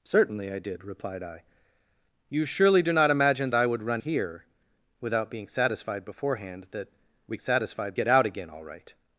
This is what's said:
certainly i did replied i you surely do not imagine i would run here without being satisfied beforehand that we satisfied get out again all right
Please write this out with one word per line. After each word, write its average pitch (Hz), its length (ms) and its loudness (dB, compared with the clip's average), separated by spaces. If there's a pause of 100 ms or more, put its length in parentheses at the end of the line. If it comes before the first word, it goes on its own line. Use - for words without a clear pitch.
certainly 107 480 0
i 98 60 -4
did 92 260 -8
replied 95 380 -8
i 85 220 -12 (840)
you 151 160 -2
surely 190 380 4
do 170 100 0
not 156 200 6
imagine 139 420 4
i 120 120 4
would 120 160 0
run 113 180 -2
here 113 480 -4 (560)
without 110 320 -2
being 107 160 -10
satisfied 107 560 -2
beforehand 101 680 -6
that 101 200 -8 (360)
we 113 120 -6
satisfied 107 560 -2
get 110 120 0
out 123 200 6
again 92 220 -8
all 78 140 -14
right 78 320 -16 (240)